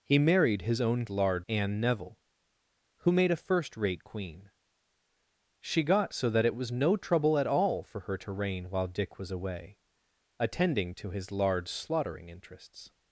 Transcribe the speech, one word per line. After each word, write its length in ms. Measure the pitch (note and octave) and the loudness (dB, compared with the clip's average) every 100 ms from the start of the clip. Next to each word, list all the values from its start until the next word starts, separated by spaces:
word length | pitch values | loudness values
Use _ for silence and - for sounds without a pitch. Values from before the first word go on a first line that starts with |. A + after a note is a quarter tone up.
He 160 | _ C#3+ | _ 4
married 440 | D3 F#3+ C#3+ G#2 | 6 4 4 2
his 180 | G2+ A#2 | 0 0
own 240 | A#2 A#2+ A#2 | 2 0 -2
large, 380 | G2 G2 F2+ F#2 | 0 2 0 -2
Anne 320 | G#2+ G2+ G#2 | -2 0 0
Neville, 380 | A#2+ A2+ F2+ - _ _ _ _ _ _ _ _ | 0 0 -6 -14 _ _ _ _ _ _ _ _
who 140 | F3 | 2
made 180 | F3+ F3+ | 4 2
a 60 | E3+ | 0
first 400 | - F#3 D3+ - | 0 -2 -2 -2
rate 280 | G2+ F2+ | 0 -2
queen. 460 | - G#2+ F#2 E2 G2+ _ _ _ _ _ _ _ _ _ _ _ | -8 -8 -8 -10 -20 _ _ _ _ _ _ _ _ _ _ _
She 220 | - E3 | -2 -2
got 300 | D3 G3+ G3 | 2 2 0
so 180 | - A#2+ | -2 2
that 160 | A2 A2+ | 4 2
it 80 | |
was 180 | A2 A#2+ | 0 -4
no 240 | A#2+ C#3+ G#3 | 0 2 0
trouble 420 | - E3 D#3 D3+ | 2 2 4 2
at 80 | B2+ | 2
all 360 | C#3+ F#3+ F#2+ | 2 2 -2
for 180 | - G2+ | -6 -10
her 160 | - F#2+ | -6 -6
to 140 | - | -4
reign 380 | G2 G2+ F#2 F2+ | -4 -2 -2 -4
while 160 | F#2+ F#2 | -2 -2
Dick 320 | F2 F#2+ - | -2 -4 -6
was 120 | F2+ | -8
away 480 | F#2 F#2 F2 D#2 - _ _ _ _ _ _ | -4 -4 -6 -10 -20 _ _ _ _ _ _
attending 500 | A#2 - F3+ A#2 F2+ | -2 2 2 2 -2
to 180 | F2 G2+ | -6 -6
his 200 | G2+ F#2 | -6 -6
large 380 | G2 G2 F#2 F2+ | 0 2 2 -2
slaughtering 600 | - - D#3+ A2+ E2 E2+ | -10 -4 -2 -2 -6 -12
interests. 640 | F2 - F#2 - - - _ _ | -16 -18 -20 -20 -20 -20 _ _